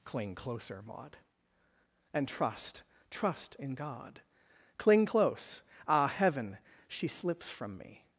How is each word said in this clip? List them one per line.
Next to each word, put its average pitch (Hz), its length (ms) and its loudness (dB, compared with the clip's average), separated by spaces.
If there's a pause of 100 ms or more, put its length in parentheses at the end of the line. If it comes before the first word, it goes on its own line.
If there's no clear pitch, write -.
"Cling 104 300 -4
closer, 110 480 -8
Maud, 110 360 -14 (920)
and 139 160 0
trust - 540 -4 (300)
trust - 480 -4
in 135 160 -6
God! 135 460 -10 (560)
Cling 214 280 8
close! - 600 2 (260)
Ah, 147 200 6
heaven, 131 520 0 (300)
she - 180 -4
slips 170 420 -4
from 101 280 -10
me!" - 280 -18 (140)